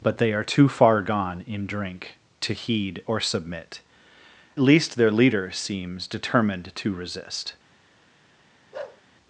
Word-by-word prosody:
But 110 Hz, -, 0 dB
they 115 Hz, -2 st, +2 dB
are 105 Hz, 0 st, -1 dB
too 140 Hz, +4 st, +5 dB
far 115 Hz, -5 st, +5 dB
gone 95 Hz, -2 st, -3 dB
in 100 Hz, -2 st, -7 dB
drink 95 Hz, -2 st, -8 dB, 0.3 s
to -, -, -2 dB
heed 100 Hz, -5 st, -4 dB
or -, -, -2 dB
submit 85 Hz, 0 st, -5 dB, 0.8 s
least 150 Hz, +2 st, +5 dB
their 115 Hz, -2 st, +5 dB
leader 105 Hz, -5 st, +3 dB
seems 90 Hz, -3 st, -6 dB
determined 105 Hz, -3 st, -1 dB
to 110 Hz, -3 st, -3 dB
resist. 90 Hz, -1 st, -8 dB
105 Hz, 125 wpm, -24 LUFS, 90-115 Hz, 0.8 s, too